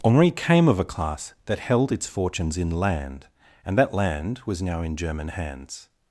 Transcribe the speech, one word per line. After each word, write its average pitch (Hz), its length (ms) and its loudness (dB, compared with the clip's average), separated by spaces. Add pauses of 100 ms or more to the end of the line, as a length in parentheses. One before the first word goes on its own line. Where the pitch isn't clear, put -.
Henri 147 280 6
came 170 360 4
of 101 120 4
a 85 60 0
class - 500 -6 (100)
that 104 140 -4
held 127 320 2
its 107 160 -4
fortunes 87 500 -4
in 85 140 -2
land, 78 560 -4 (360)
and 98 140 -2
that 135 160 2
land 92 540 -2
was 98 120 -4
now 87 220 -4
in 80 160 -4
German 78 300 -6
hands. 71 640 -10 (200)